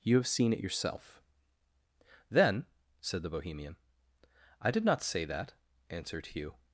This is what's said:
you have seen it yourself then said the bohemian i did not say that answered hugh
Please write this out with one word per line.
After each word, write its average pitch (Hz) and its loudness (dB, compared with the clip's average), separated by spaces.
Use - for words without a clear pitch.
you 117 4
have 123 4
seen 117 2
it - -2
yourself - -6
then 127 4
said 90 -4
the 82 -6
bohemian 76 -8
i 117 2
did 226 0
not 180 4
say 82 -2
that 73 -6
answered 82 -8
hugh 76 -8